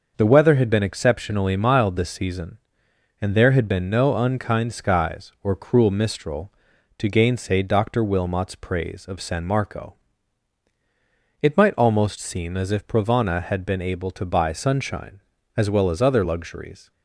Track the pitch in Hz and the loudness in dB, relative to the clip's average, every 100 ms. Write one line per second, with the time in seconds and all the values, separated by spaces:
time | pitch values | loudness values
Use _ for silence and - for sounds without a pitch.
0 | _ - 107 139 156 139 123 107 98 - | _ 0 6 6 6 4 2 0 0 0
1 | 127 117 - 104 95 95 113 135 104 90 | 0 0 -4 -2 0 0 2 2 2 -2
2 | 85 - 92 90 87 - _ _ _ _ | -6 -4 -6 -6 -12 -16 _ _ _ _
3 | _ _ 101 101 123 135 104 95 92 110 | _ _ -2 4 6 4 2 -2 0 0
4 | 139 107 123 131 - 113 117 - - 90 | 0 0 -2 -4 -2 -2 -2 -6 0 0
5 | 80 - - _ 101 95 - 123 110 98 | 0 -6 -18 _ -6 -6 2 4 4 2
6 | 110 - - 73 95 _ _ _ _ - | -4 -4 -8 -8 -10 _ _ _ _ -6
7 | 107 110 117 123 - 95 92 101 110 120 | 0 2 2 0 -2 -2 2 0 0 -2
8 | 107 95 90 90 92 - - 90 82 87 | 0 -2 -2 -4 -6 -10 -6 -6 -6 -10
9 | - 95 - 85 87 107 104 - - _ | -14 -14 -8 -6 -2 -2 -2 -10 -16 _
10 | _ _ _ _ _ _ _ _ _ _ | _ _ _ _ _ _ _ _ _ _
11 | _ _ _ _ 147 170 202 - 120 107 | _ _ _ _ 0 4 2 4 2 4
12 | 104 - - 92 85 92 92 104 - 113 | 0 -4 -10 -8 -6 -4 -2 -4 0 -2
13 | 104 123 104 85 87 101 92 95 90 90 | 2 0 0 -2 -4 -4 -2 -4 -4 -4
14 | 92 - 90 90 80 82 135 135 - 80 | -6 -8 -2 0 0 -2 -2 -2 -4 -10
15 | - 101 _ _ _ - 101 104 95 82 | -12 -20 _ _ _ -4 0 2 0 2
16 | 131 127 87 85 85 - - 82 _ _ | 2 2 0 -4 -8 -14 -16 -18 _ _